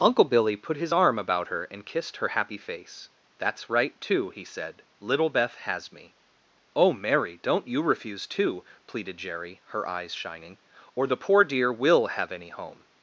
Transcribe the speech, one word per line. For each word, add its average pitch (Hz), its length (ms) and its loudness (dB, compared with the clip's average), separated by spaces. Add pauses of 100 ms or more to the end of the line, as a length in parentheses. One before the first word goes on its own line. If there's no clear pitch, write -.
Uncle 208 240 6
Billy 117 300 4
put 147 220 -6
his 165 180 -2
arm 165 260 4
about 90 300 -2
her 87 160 -4
and 101 200 -14
kissed - 320 -8
her 104 120 -2
happy 107 280 -4
face. - 520 -12 (280)
"That's - 320 -4
right, 120 300 0
too," 135 300 0
he 92 160 -12
said. - 380 -10 (180)
"Little 139 280 2
Beth 123 260 0
has - 360 -6
me." 85 240 -20 (580)
"Oh, 170 200 6
Mary, 104 500 0
don't 117 240 0
you 127 160 -2
refuse, 113 420 -2
too," 127 380 -2 (240)
pleaded 95 300 -8
Jerry, 87 500 -10
her 107 180 -4
eyes 90 300 -6
shining, 82 440 -10 (360)
"or 131 100 2
the 127 120 0
poor 202 260 4
dear 127 300 0
will 127 340 4
have 92 240 -4
any 87 160 -10
home." 85 380 -14 (180)